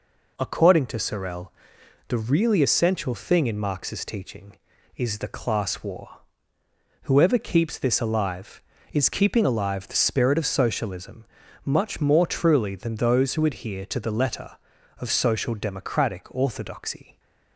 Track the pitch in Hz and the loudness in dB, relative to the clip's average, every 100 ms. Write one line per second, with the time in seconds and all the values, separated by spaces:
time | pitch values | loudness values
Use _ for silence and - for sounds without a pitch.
0 | _ _ _ - - - 165 170 127 110 | _ _ _ -8 -6 4 6 6 2 -6
1 | - 104 92 87 90 _ - _ - _ | -6 -6 -6 -8 -10 _ -20 _ -20 _
2 | _ 120 110 151 226 202 135 - 175 185 | _ -4 2 2 4 4 4 4 2 2
3 | 135 120 - 180 127 104 104 92 - 98 | -4 -6 2 2 2 -2 -4 -4 -8 -8
4 | - 101 92 - 101 - _ _ _ - | -8 -8 -10 -16 -18 -20 _ _ _ -4
5 | 120 104 107 - - 107 98 - 104 92 | -4 -2 -6 -4 0 0 0 -6 -8 -8
6 | - - _ _ _ _ _ _ _ _ | -14 -20 _ _ _ _ _ _ _ _
7 | - 135 180 240 - 165 165 - 131 - | 2 6 6 4 2 2 2 -2 -2 0
8 | 113 110 98 90 101 - _ _ _ 151 | 0 0 -2 -4 -12 -20 _ _ _ -2
9 | - - 196 240 165 113 98 98 - - | -2 2 2 4 2 0 -2 -4 -4 -4
10 | - - 123 147 147 - 120 - 107 92 | -2 2 2 2 0 0 0 0 -6 -6
11 | 92 90 - _ - - - 143 214 - | -12 -18 -20 _ -20 -10 0 0 0 -2
12 | 143 151 175 - 165 147 104 98 117 110 | 4 4 4 2 4 4 2 -4 -6 0
13 | 120 127 135 - 156 - 113 95 98 117 | 2 2 2 0 0 -2 -8 -8 -4 -4
14 | 107 107 127 - 110 - _ _ _ - | -2 0 -2 -4 -12 -18 _ _ _ -10
15 | 120 - 123 110 - 110 104 95 - - | -4 0 0 0 -2 -4 -4 -6 -4 0
16 | 131 90 - 131 131 - 98 - - - | 0 -2 -10 -2 -2 -2 -10 -10 -10 -12
17 | - _ _ _ _ | -16 _ _ _ _